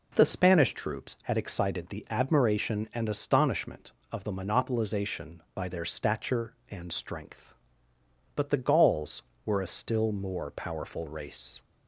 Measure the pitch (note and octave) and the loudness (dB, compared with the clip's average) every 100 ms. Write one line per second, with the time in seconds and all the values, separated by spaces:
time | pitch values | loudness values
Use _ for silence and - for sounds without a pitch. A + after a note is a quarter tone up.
0 | _ - D#3 - F#3 F#3 C3 - - C#2 | _ 4 4 6 6 6 4 0 -6 -8
1 | - - - A2 - - G2+ F2 E2 G2 | -8 -10 -4 -2 2 2 2 -2 -8 -10
2 | - A2 C#3 D#3 A#2 G#2 - G#2 A2 A#2+ | -4 -2 2 4 4 2 0 -4 -4 -4
3 | A2 G#2 - C3+ D3 G2+ - - - _ | 0 0 4 4 4 0 -6 -14 -18 _
4 | _ G#2+ G#2+ F#2+ F#2+ A2 C3 A#2+ G#2+ G#2 | _ -8 -6 -6 0 0 2 -2 0 -2
5 | G2+ - D#2 F2 _ - F#2 F2 E2 - | -4 -8 -10 -14 _ -8 -6 -4 0 2
6 | A2 A2 - B2 A2+ _ _ F#2 F2 - | 2 -2 -2 -2 -4 _ _ -10 -4 -6
7 | - E2 D2+ - - _ _ _ _ _ | -4 -10 -10 -20 -20 _ _ _ _ _
8 | _ _ _ - C#3+ C3+ B2+ D#3 C#3+ D#2+ | _ _ _ -6 -2 0 2 6 4 4
9 | D2+ - _ _ - G2+ F#2+ - - A2+ | -4 -6 _ _ -4 -2 2 0 2 0
10 | A2 G2+ G2 F2+ D2 - F2+ D#2+ D2+ E2+ | 0 -2 -4 -4 -6 -8 -8 -6 -6 -8
11 | D#2 D2+ D2 - - - _ _ | -8 -8 -8 -8 -8 -10 _ _